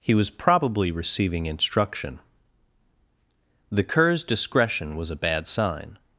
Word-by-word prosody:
He 120 - +2
was 105 -1 +2
probably 130 - +2
receiving 85 +1 -1
instruction. 80 -1 -1 1.5
The 100 -1 +1
Cur's 165 - +3
discretion 105 - 0
was 80 0 -6
a - - -6
bad 80 +1 -2
sign. - - -3
95 Hz, 115 wpm, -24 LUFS, 80-115 Hz, 1.5 s, Cur's